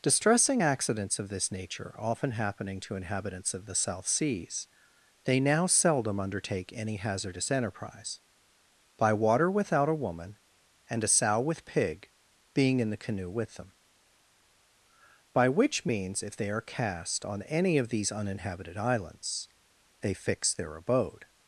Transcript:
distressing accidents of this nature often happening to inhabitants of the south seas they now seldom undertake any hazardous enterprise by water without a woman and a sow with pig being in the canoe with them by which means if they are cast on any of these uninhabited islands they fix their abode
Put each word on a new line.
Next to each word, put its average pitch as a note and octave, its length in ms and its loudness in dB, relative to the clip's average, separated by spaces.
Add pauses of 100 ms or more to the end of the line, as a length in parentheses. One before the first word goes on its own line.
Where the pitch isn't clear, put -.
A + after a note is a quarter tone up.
distressing A3+ 600 6
accidents B2+ 580 2
of G#2 80 -6
this G2 240 -4
nature - 480 -8
often A2+ 320 0
happening G2+ 500 -4
to - 140 -8
inhabitants F#2+ 580 -6
of F#2+ 120 -10
the F#2+ 100 -10
south F#2+ 320 -4
seas - 600 -2 (560)
they C3 160 4
now D#3 260 4
seldom A2+ 540 4
undertake F#2+ 500 -4
any A2 240 -6
hazardous G2 560 -4
enterprise G#2+ 720 -4 (760)
by A2 160 6
water A2+ 380 4
without E3+ 380 2
a D#3+ 60 2
woman F#2+ 420 -6 (520)
and A#2 140 -2
a G#2+ 40 0
sow G#2+ 320 4
with D3+ 260 -2
pig F#2 460 -2 (420)
being C3 260 4
in A2 120 2
the G#2 60 -4
canoe F#2+ 340 -6
with A2 240 -4
them - 180 -16 (1600)
by B2+ 160 6
which A3 360 2
means G2+ 380 -2
if G2+ 140 -10
they G2+ 120 -2
are G#2+ 120 -2
cast F#2 640 -4
on G2+ 180 -6
any E3+ 340 2
of A#2+ 120 2
these G#2+ 240 -2
uninhabited F#2+ 640 -6
islands G#2 720 -2 (520)
they G2+ 120 0
fix - 420 -2
their D#2 220 -8
abode A2 480 0 (240)